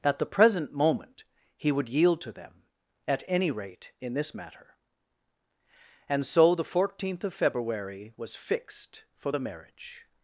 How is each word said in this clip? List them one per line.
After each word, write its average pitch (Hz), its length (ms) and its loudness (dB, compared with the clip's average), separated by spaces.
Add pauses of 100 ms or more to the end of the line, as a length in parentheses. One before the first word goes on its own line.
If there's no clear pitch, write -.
At 143 160 2
the 147 60 0
present 190 480 4
moment 147 500 0 (320)
he 147 160 0
would 135 180 0
yield 165 320 4
to 117 100 -8
them, - 320 -18 (440)
at 139 200 0
any 180 240 0
rate 98 480 -8
in 123 140 -6
this 147 200 -2
matter. - 420 -14 (1300)
And 139 160 0
so 170 300 6
the 160 80 -2
fourteenth 190 600 -2
of 190 100 -6
February 113 840 -2
was 117 180 -8
fixed - 720 -8 (100)
for - 160 -6
the 139 100 -2
marriage. - 680 -12 (180)